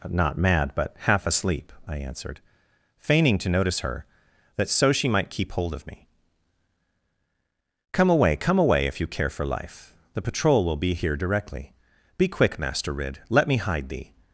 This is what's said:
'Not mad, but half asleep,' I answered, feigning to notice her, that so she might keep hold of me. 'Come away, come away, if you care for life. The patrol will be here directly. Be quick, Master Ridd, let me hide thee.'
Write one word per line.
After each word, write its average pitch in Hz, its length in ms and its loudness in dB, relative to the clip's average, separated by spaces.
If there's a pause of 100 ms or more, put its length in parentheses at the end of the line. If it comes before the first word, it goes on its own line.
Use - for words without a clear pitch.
'Not 87 280 0
mad, 82 380 2
but - 260 -2
half 104 260 0
asleep,' - 440 -2 (160)
I 76 100 -6
answered, 71 420 -10 (600)
feigning 147 400 4
to - 100 -2
notice 90 320 0
her, 65 240 -8 (500)
that 101 140 -2
so 135 220 2
she 143 160 0
might 104 220 0
keep - 220 -4
hold 87 220 -4
of 69 140 -12
me. - 200 -20 (1800)
'Come 185 180 4
away, 123 260 4
come 175 220 0
away, 98 280 4
if 69 140 -4
you 82 80 -2
care - 220 -4
for - 160 -6
life. - 480 -8 (200)
The 107 80 -6
patrol 107 440 2
will 80 120 0
be 90 180 0
here 82 220 -2
directly. 87 580 -6 (440)
Be - 100 4
quick, - 300 2
Master 71 340 -4
Ridd, 69 280 -6 (100)
let 131 180 2
me 139 100 2
hide 76 320 -4
thee.' 67 220 -10 (220)